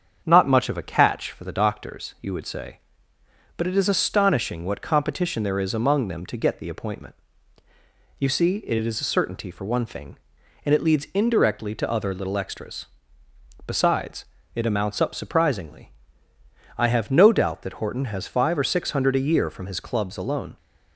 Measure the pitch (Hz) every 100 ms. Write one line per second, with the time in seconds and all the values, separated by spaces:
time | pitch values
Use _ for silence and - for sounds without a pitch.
0 | _ _ - 175 135 131 - 87 - -
1 | 135 - - - 90 90 107 - - -
2 | - - 101 90 - 92 62 - _ _
3 | _ _ _ _ _ - 170 190 185 190
4 | - 208 196 135 - 82 85 101 - 151
5 | - - 180 - 101 98 95 110 127 147
6 | 104 82 90 117 139 - 82 80 110 104
7 | - - _ _ _ _ _ _ _ _
8 | _ _ 135 - 175 202 - 113 113 110
9 | - - - 92 95 - 95 120 117 -
10 | 71 - _ _ _ _ 143 147 156 151
11 | - 196 226 220 120 - 107 107 - 113
12 | 101 92 95 101 92 - - - - _
13 | _ - - - - - - - 175 143
14 | - - - _ _ 120 113 104 104 -
15 | 160 - - 160 165 110 80 - - -
16 | - _ _ _ - _ - - 120 120
17 | 107 135 214 180 87 80 - - 107 117
18 | 127 98 - 123 139 165 135 180 - 143
19 | 131 131 139 160 82 - 95 92 - 117
20 | 98 98 98 143 85 82 _ _ _